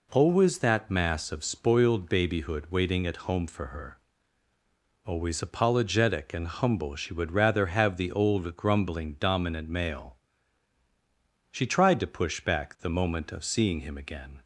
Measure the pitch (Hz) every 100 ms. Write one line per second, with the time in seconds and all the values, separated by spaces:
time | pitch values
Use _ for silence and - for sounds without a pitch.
0 | _ 127 156 180 185 - 123 110 - 92
1 | 85 80 - 78 - - 117 120 120 113
2 | 87 95 90 82 78 80 80 92 92 92
3 | 87 - - 92 85 - 71 76 64 -
4 | _ _ _ _ _ _ _ _ _ _
5 | - 85 85 82 - - 117 123 104 98
6 | 113 87 - 87 85 - 123 107 73 71
7 | - 82 82 92 110 104 92 98 107 90
8 | 90 104 104 101 85 82 104 104 90 82
9 | 78 73 95 95 87 80 80 87 85 78
10 | - - _ _ _ _ _ _ _ _
11 | _ _ _ _ _ - 131 - 190 156
12 | 87 - 85 - - 80 78 - 87 85
13 | 90 82 78 80 - - 107 80 73 71
14 | 69 73 69 67